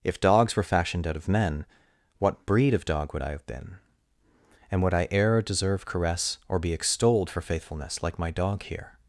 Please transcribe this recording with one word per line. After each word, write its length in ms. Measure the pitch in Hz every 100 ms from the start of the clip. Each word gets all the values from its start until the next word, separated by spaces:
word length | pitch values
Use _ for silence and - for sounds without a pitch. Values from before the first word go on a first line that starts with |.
If 160 | - -
dogs 360 | 95 107 117
were 80 | -
fashioned 420 | 95 90 87 87
out 100 | 82
of 120 | 78 85
men 380 | 104 95 73 - _ _ _ _ _
What 280 | 101 - -
breed 260 | 104 139
of 120 | 107
dog 280 | - 76 76
would 100 | 71
I 100 | 69
have 140 | 73
been? 320 | - 60 - 95 _ _ _ _ _ _ _ _ _
And 100 | 95
would 100 | 92
I 160 | 87 -
e'er 300 | 101 107 113
deserve 440 | 107 95 95 98
caress, 520 | - 90 85 87 - - -
Or 120 | 92
be 140 | 85
extolled 560 | 82 - - 117 113 90
for 120 | 90
faithfulness 600 | - 82 - 78 69 -
Like 180 | 85 -
my 120 | 85
dog 320 | 80 92 101
here? 300 | - - - -